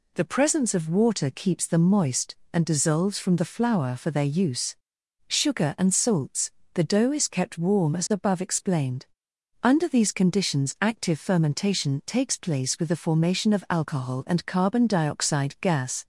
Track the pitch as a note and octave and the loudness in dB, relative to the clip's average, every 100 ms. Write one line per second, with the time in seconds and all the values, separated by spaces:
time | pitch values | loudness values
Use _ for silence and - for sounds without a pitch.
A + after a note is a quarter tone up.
0 | _ - E3+ - D4+ D#4+ A#3+ F#3 D#3+ F3+ | _ -4 -2 2 2 2 0 -2 0 2
1 | A#3 G3+ C#3 - F#3+ E3 - E3+ F3 G#3 | 2 2 -4 -2 -2 -2 0 4 4 4
2 | C#3+ B2+ - - - F3 D#3+ D3+ E3 D#3 | 2 -2 -8 -14 -4 -2 0 0 2 2
3 | G3 G3 - F3 E3+ - A#3+ G#3 B2+ B2 | 0 -2 0 0 0 -2 0 0 -2 -4
4 | E3+ D3 C#3+ D#3 F3+ A#2+ - - _ _ | -4 -2 0 0 -2 -2 -8 -10 _ _
5 | _ _ _ - D4+ - D3 - F#3+ - | _ _ _ -2 -2 0 -2 0 0 2
6 | B3 F#3 B2+ - - _ - - D#3+ G#3 | 0 0 -2 -6 -8 _ -8 -2 0 2
7 | B3 D4 - - F3+ - E3+ G#3 D#3 E3+ | 2 0 -2 -2 -4 -2 0 2 2 -2
8 | - G#3 G#3 F3 F#3 - - E3+ C3 B2+ | -2 -2 0 -2 -2 -4 0 0 0 -4
9 | - _ _ _ _ _ A#3 D4 F4 B3 | -10 _ _ _ _ _ 2 4 4 2
10 | G#3 - F#3 G3 - C#3+ C3+ - G#3 G#3+ | 2 2 2 2 0 0 -2 0 -2 -2
11 | - D#3 - F3+ D#3 C#3 G3+ F#3+ C#3+ C#3 | -2 -2 0 2 2 0 -2 -2 -2 -4
12 | - A#3+ C4+ - - C#3 C3 - D#3+ E3+ | -4 -4 -2 -4 -4 -2 -2 -4 -2 -2
13 | - D#3+ E3 F#3 G#3+ G#3 - E3+ D3+ C#3 | 0 2 2 2 0 0 0 -4 -2 -4
14 | C3 B2+ - F3 - F#3 F#3+ A#3+ A#3+ F#3 | -4 -6 -2 -2 0 0 2 2 2 2
15 | D3+ - - D3 C#3 - F#3+ D3+ B2+ - | 0 -2 -2 -2 -2 -2 0 0 -2 -8